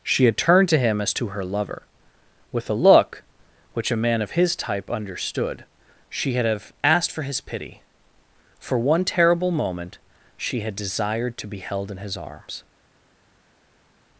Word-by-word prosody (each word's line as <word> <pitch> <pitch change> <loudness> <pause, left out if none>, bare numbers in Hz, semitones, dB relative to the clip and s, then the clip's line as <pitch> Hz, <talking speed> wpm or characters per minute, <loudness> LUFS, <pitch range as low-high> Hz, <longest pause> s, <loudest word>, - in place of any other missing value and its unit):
She 130 - +4
had 115 -3 +4
turned 185 +2 +6
to 160 - +5
him 115 -6 +1
as 105 - +1
to 120 - -2
her 100 -1 -6
lover; 100 +2 -5 0.7
with - - -4
a - - +1
look, - - +6 0.5
which 115 +1 -2
a - - +2
man 115 0 +1
of 105 - -4
his 175 +1 +2
type 100 - -5
understood, 105 -6 -4 0.5
she 135 - -2
had 125 -1 +1
have 110 -2 -2
asked 160 +4 +4
for 155 - -6
his 140 -1 -3
pity; - - -10 0.8
for 125 - -2
one 155 +10 +2
terrible 175 +1 +3
moment 90 - -4 0.4
she 120 - -3
had 110 -1 -6
desired 105 +4 -3
to - - -8
be 100 -1 -9
held 100 +1 -6
in 100 - -9
his 100 0 -7
arms. - - -11
115 Hz, 165 wpm, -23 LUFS, 100-145 Hz, 0.8 s, turned